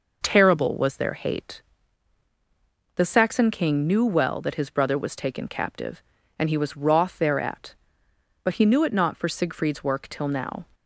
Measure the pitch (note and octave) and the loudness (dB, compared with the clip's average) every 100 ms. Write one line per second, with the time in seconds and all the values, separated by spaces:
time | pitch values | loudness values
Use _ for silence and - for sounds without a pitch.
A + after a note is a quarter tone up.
0 | _ _ - G#3 F#3+ D#3 D3 - C3+ - | _ _ 2 6 6 6 0 0 -2 -2
1 | - - - - - - _ _ _ _ | -4 -2 -4 -4 -8 -20 _ _ _ _
2 | _ _ _ _ _ _ _ _ _ - | _ _ _ _ _ _ _ _ _ 0
3 | F3+ A#3 A3 - A3+ - E3 D3 D3+ G#3 | 4 4 4 4 0 2 0 2 2 2
4 | A#3+ E3 C3 - D3 D3 C#3+ - C3+ C#3 | 2 2 2 0 -4 -4 -4 0 0 0
5 | - - C3+ - - - E2+ - - - | -2 -4 -6 -4 -8 -6 -6 -6 -10 -10
6 | _ _ _ - D#3 D#3 D3 C#3 D3 D#3 | _ _ _ -4 -2 0 -2 -2 2 4
7 | F#3 - D3+ C#3 C3+ - - - _ _ | 2 0 0 0 -4 -8 -18 -20 _ _
8 | _ _ _ _ - - G#3+ C4+ D#4+ G3 | _ _ _ _ -6 -2 0 0 0 0
9 | E3+ - E3+ - F3+ - D#3 C#3+ C#3+ C3+ | -2 -2 -6 -4 -6 -2 -4 -2 -4 -4
10 | - - D3 C#3 - - E3+ _ | -6 -6 -4 -4 -6 -10 -14 _